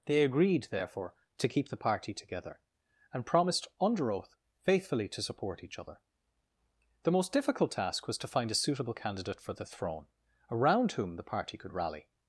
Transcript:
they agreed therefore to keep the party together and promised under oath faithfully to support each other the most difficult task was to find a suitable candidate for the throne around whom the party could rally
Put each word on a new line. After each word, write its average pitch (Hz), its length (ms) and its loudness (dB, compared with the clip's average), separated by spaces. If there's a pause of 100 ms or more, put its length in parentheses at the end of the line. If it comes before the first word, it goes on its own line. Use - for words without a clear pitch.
they 147 180 4
agreed 143 480 4
therefore 92 420 -4 (240)
to - 100 2
keep 139 220 0
the - 80 -8
party 107 380 0
together - 460 -10 (520)
and 127 140 -6
promised 175 420 2 (120)
under 185 320 2
oath - 240 -6 (260)
faithfully 160 480 2
to - 120 -6
support - 420 -6
each - 140 -12
other - 220 -14 (1040)
the 165 80 4
most 185 200 2
difficult 269 400 2
task - 360 -4
was 131 100 -4
to - 100 -6
find 117 220 0
a 107 100 0
suitable 127 340 -2
candidate 98 460 -4
for - 140 -8
the 95 120 -8
throne 80 400 -6 (440)
around 165 420 4
whom 90 240 -4
the 87 80 -10
party 101 320 -6
could 90 160 -14
rally 82 360 -4 (200)